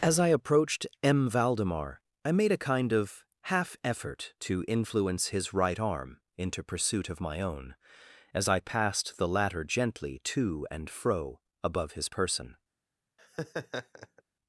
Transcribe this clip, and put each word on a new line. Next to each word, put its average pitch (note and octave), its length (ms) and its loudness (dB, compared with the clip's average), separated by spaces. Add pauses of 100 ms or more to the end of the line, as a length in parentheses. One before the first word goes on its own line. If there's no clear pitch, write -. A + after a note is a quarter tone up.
As E3 180 4
I F3 100 6
approached D3+ 580 4 (160)
M. C#3 260 6
Valdemar G2+ 720 0 (240)
I D3+ 60 0
made G#3 200 4
a - 140 0
kind B2+ 260 2
of G#2+ 320 0 (200)
half F3+ 400 -2
effort - 560 -6
to F2+ 280 -2
influence G#2+ 600 0
his F#2+ 260 -4
right F#2 260 2
arm C#2+ 420 -4 (180)
into F2+ 240 -4
pursuit - 440 -2
of F2+ 140 -8
my D#2+ 180 -4
own, D2 360 -6 (580)
as G2 140 0
I F#2+ 140 2
passed - 560 -2
the F#2 100 2
latter F2 360 0
gently D2+ 600 -4
to E2+ 480 -2
and D#2 180 -8
fro E2 500 -2 (240)
above E2+ 280 -2
his - 180 -6
person. B1 520 -4 (1900)